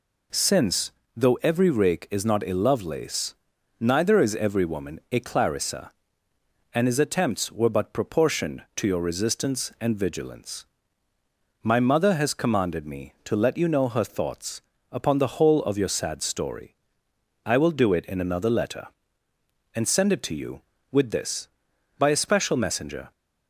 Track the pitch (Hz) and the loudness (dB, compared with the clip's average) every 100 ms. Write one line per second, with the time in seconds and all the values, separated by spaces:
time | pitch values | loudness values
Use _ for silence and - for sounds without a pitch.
0 | _ _ _ - - 196 107 - - _ | _ _ _ -2 2 4 2 0 -4 _
1 | _ - 127 123 151 170 190 117 95 85 | _ 2 2 4 2 2 2 4 2 2
2 | - 101 107 104 92 92 113 135 87 69 | -4 -2 0 0 0 0 2 0 -2 -8
3 | 60 - - _ _ _ _ _ 117 135 | -6 -6 -6 _ _ _ _ _ 0 2
4 | 175 214 120 107 107 98 85 76 71 78 | 4 4 4 0 -2 0 -2 -4 -8 -14
5 | _ 123 - 139 101 69 - 65 - _ | _ -4 -2 0 0 -2 -6 -8 -14 _
6 | _ _ _ _ _ _ _ 120 123 123 | _ _ _ _ _ _ _ 0 0 2
7 | 147 - 170 95 - - 117 107 101 - | 0 0 -2 -2 -6 0 2 2 -2 -6
8 | 101 - 160 - 82 65 - - 107 90 | -2 2 2 0 -6 -8 -12 -4 -2 0
9 | 87 85 110 - 139 131 - _ 117 104 | -2 -2 -2 -2 -4 -4 -8 _ -4 0
10 | 92 - 64 58 - - - _ _ _ | -2 -4 -12 -14 -14 -16 -16 _ _ _
11 | _ _ _ _ _ _ 110 120 123 151 | _ _ _ _ _ _ 0 2 4 2
12 | 202 165 147 - 123 107 90 82 76 69 | 2 0 -2 -2 0 0 0 -4 -8 -12
13 | 67 _ - 104 120 127 170 147 131 120 | -14 _ -4 0 0 2 0 0 0 0
14 | 101 - 73 62 - - _ _ _ 123 | -2 -4 -6 -6 -12 -14 _ _ _ -2
15 | 151 139 131 - 156 156 - 101 92 - | 0 2 0 4 4 6 2 -2 -2 -2
16 | 82 76 - - 71 58 - _ _ _ | -4 -6 -6 -4 -6 -8 -14 _ _ _
17 | _ _ _ _ - 127 165 143 117 85 | _ _ _ _ 2 4 4 4 2 2
18 | - 92 90 90 110 113 73 - - _ | 0 -4 -2 0 0 0 -2 -8 -14 _
19 | _ _ _ _ _ _ _ 117 113 - | _ _ _ _ _ _ _ -4 0 2
20 | 202 190 - 76 62 65 _ _ _ 135 | 2 0 -4 -8 -8 -12 _ _ _ 0
21 | 127 92 - - - _ _ _ _ _ | 2 -2 -4 -8 -10 _ _ _ _ _
22 | 143 147 - 202 - 143 92 - 76 71 | 2 2 2 0 2 0 -2 -4 -8 -10
23 | 65 _ _ _ | -14 _ _ _